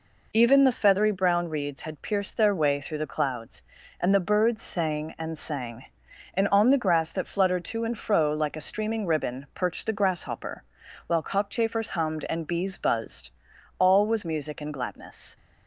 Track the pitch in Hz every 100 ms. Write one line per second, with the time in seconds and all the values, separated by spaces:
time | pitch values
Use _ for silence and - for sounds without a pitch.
0 | _ _ _ 220 233 277 269 - 202 190
1 | 214 190 185 175 175 156 143 139 160 156
2 | - 202 202 - 208 190 147 143 - 151
3 | 151 - 139 123 113 - _ - - _
4 | 190 196 175 208 220 220 - - 160 151
5 | 156 - 160 160 - 143 120 117 - _
6 | _ - - - 196 196 233 269 202 165
7 | 160 196 - - 185 180 - 226 226 233
8 | - 190 151 151 151 156 - - 214 220
9 | 190 156 123 127 139 - 180 - - 208
10 | 190 175 - 120 - - _ _ - -
11 | - 170 - 190 208 - 226 226 220 180
12 | 156 156 - 165 156 170 190 - 139 117
13 | 113 - - _ _ - - _ 185 190
14 | 214 220 165 156 143 147 151 147 117 -
15 | 87 - - - _ _